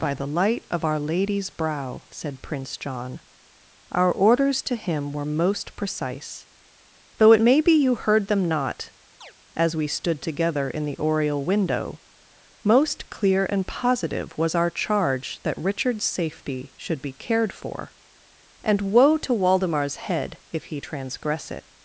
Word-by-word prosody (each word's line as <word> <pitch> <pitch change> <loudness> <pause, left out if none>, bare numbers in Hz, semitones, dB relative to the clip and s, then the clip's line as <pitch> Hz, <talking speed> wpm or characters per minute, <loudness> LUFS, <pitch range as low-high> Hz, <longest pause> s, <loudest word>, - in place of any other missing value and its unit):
"By 140 - -1
the 140 - -5
light 180 +11 0
of 170 -2 -2
Our 155 -1 +1
Lady's 190 +6 -1
brow," 150 -5 -5
said 140 -4 -8
Prince 135 -4 -6
John, 130 -2 -8 0.7
"our 180 0 +3
orders 255 +8 +4
to 250 - -1
him 155 -10 -3
were 145 0 -5
most 170 +7 -1
precise, 140 -9 -6 0.7
though 220 0 +10
it 220 - +6
may 245 +6 +6
be 325 +2 +5
you 270 -5 +4
heard 210 -2 +2
them 200 -4 +2
not, 155 -4 -3 0.6
as 165 0 +1
we 155 -1 0
stood 160 +1 -2
together 160 -3 -1
in 155 - -4
the 145 -1 -4
oriel 150 -2 0
window, 195 0 -1 0.6
Most 250 +8 +3
clear 195 -1 +2
and 195 -2 0
positive 245 -9 -2
was 160 +1 +1
our 170 0 +2
charge 170 -10 -1
that - - -2
Richard's 210 +5 -1
safety 140 -5 -3
should 160 -5 -5
be 140 -1 -7
cared 225 - -1
for, - - -10 0.7
and 210 -2 +3
woe 245 +10 +6
to 260 - -1
Waldemar's 180 -8 +2
head 175 -5 -4
if 160 - -5
he 150 -3 -7
transgress 140 +2 -5
it!" - - -9
170 Hz, 155 wpm, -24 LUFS, 150-210 Hz, 0.7 s, though